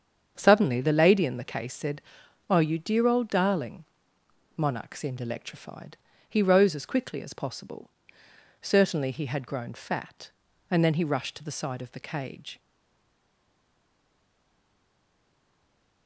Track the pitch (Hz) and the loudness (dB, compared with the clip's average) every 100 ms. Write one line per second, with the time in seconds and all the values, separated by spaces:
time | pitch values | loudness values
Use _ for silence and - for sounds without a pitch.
0 | _ _ _ - - 202 165 123 143 156 | _ _ _ 2 6 6 4 2 2 6
1 | 165 202 147 123 123 123 120 - 147 147 | 6 6 2 -4 -8 -8 -8 -8 -6 -8
2 | - - - _ _ 180 156 160 - 220 | -12 -20 -20 _ _ 2 2 -2 0 2
3 | 240 240 226 190 190 190 117 - - _ | 2 2 0 0 2 0 -4 -12 -20 _
4 | _ _ _ _ _ - 147 120 - - | _ _ _ _ _ -2 -2 -2 -10 -10
5 | 143 127 120 117 - - - - - - | -8 -6 -6 -8 -10 -16 -18 -16 -18 -20
6 | _ _ _ 214 190 185 202 147 - 262 | _ _ _ 0 6 6 6 2 -4 -4
7 | - - - - 135 - - - - _ | -4 -10 -10 -8 -8 -8 -12 -14 -14 _
8 | _ _ - - _ _ - 196 190 156 | _ _ -20 -20 _ _ 2 4 4 0
9 | 131 131 139 139 120 135 120 120 - 170 | -4 -4 -6 -6 -6 -8 -8 -14 -6 -6
10 | - _ - _ _ _ _ 175 165 151 | -6 _ -20 _ _ _ _ 2 2 2
11 | 156 139 - - 151 - 143 127 123 127 | -2 -2 -4 -12 -12 -8 -8 -8 -12 -14
12 | - 156 135 - - - _ _ _ _ | -8 -8 -8 -12 -16 -18 _ _ _ _
13 | _ _ _ _ _ _ _ _ _ _ | _ _ _ _ _ _ _ _ _ _
14 | _ _ _ _ _ _ _ _ _ _ | _ _ _ _ _ _ _ _ _ _
15 | _ _ _ _ _ _ _ _ _ _ | _ _ _ _ _ _ _ _ _ _